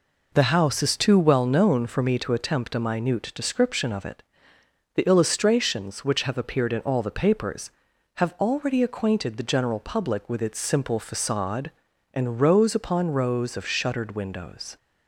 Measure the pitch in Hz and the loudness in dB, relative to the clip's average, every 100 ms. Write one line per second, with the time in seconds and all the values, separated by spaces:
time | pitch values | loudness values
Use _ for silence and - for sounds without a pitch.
0 | _ _ _ 147 127 170 156 - 143 - | _ _ _ 0 4 4 2 2 -2 0
1 | - 202 156 135 123 139 208 127 117 - | 4 6 6 4 4 4 4 2 0 -2
2 | 127 123 - 120 - 147 117 120 117 113 | 0 0 0 -2 0 -4 -2 -4 -4 -2
3 | 120 117 - - - - 247 - 131 101 | -2 -2 -4 -8 -8 0 0 0 -4 -4
4 | - - _ _ _ _ _ _ _ - | -8 -14 _ _ _ _ _ _ _ 0
5 | - 185 165 - 208 240 - 110 98 - | 4 6 4 2 2 2 0 -4 -8 -6
6 | 139 135 - 131 - 135 117 113 - 127 | -2 -2 -2 -4 -4 -2 0 -2 -2 -2
7 | 104 - 190 214 101 - - _ _ _ | -2 0 2 2 -2 -8 -14 _ _ _
8 | _ - 175 - 208 285 285 254 247 - | _ -2 -2 0 -2 0 0 0 0 0
9 | 220 214 - 110 120 139 123 110 - 226 | 0 0 -2 -6 -2 0 0 -4 -4 -4
10 | 156 104 - 117 110 - - 147 131 113 | -2 -4 -4 -4 -4 -4 -2 -2 0 -4
11 | - - - 107 95 113 147 _ _ _ | -4 -8 -4 -2 -2 -4 -8 _ _ _
12 | _ 131 123 117 147 196 220 220 - 175 | _ -4 -4 2 4 6 4 0 -2 -2
13 | 175 139 123 123 120 110 - - 127 123 | 0 0 0 -2 -4 -6 -6 -4 -2 -4
14 | 110 104 98 92 85 - - - _ _ | -6 -6 -6 -8 -12 -14 -16 -16 _ _